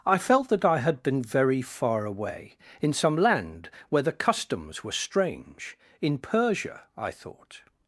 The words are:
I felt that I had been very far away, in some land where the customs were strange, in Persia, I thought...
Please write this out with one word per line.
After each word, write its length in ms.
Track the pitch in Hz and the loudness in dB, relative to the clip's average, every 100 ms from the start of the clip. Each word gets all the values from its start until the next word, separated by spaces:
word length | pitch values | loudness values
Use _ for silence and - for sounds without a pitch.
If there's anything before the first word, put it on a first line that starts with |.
I 120 | - 185 | 2 0
felt 320 | - 262 262 | 4 2 4
that 160 | 208 | 2
I 140 | 185 160 | 4 4
had 240 | 139 131 | 0 0
been 180 | 143 135 | 0 0
very 400 | 117 139 131 131 | 0 2 4 2
far 440 | 123 - 123 110 | -4 -2 0 0
away, 520 | 107 98 104 82 - _ - - | -2 -6 -6 -8 -16 _ -20 -4
in 100 | 151 | -2
some 240 | 143 160 | 2 2
land 540 | 156 220 170 80 82 80 - - | 4 4 2 -2 -14 -18 -20 0
where 140 | 147 | 2
the 80 | 143 | 2
customs 720 | - - 220 - 101 78 - | 0 0 0 -4 -6 -6 -10
were 80 | 110 | -8
strange, 840 | - - 196 185 - - - - - _ _ | -6 -2 0 0 -4 -14 -16 -16 -16 _ _
in 160 | 151 | -2
Persia, 680 | 139 - 220 240 190 - - - - | -2 0 0 2 -2 -6 -14 -20 -8
I 140 | 104 | -8
thought... 520 | - - - _ - _ _ | -8 -16 -18 _ -20 _ _